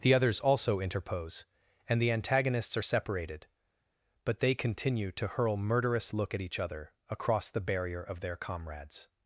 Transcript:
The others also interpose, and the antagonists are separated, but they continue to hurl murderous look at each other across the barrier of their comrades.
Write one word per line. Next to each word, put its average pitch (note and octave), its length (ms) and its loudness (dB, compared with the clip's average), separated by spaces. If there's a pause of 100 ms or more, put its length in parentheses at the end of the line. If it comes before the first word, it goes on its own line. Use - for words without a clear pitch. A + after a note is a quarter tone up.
The B2+ 120 6
others B2 260 4
also B2+ 400 2
interpose, F2+ 640 -4 (420)
and A#2 140 2
the A#2+ 100 4
antagonists B2 640 0
are A2 60 0
separated, F2 680 -2 (760)
but A#2 160 -2
they C3 140 4
continue A2+ 580 0
to - 160 -4
hurl A2+ 280 0
murderous A#2 580 0
look G#2+ 200 -2
at G2 80 -2
each F2+ 180 -6
other D#2+ 320 -6 (180)
across G#2+ 400 0
the A2 100 -2
barrier F2+ 420 -2
of F2 180 -8
their F2 160 -4
comrades. D#2 720 -8 (180)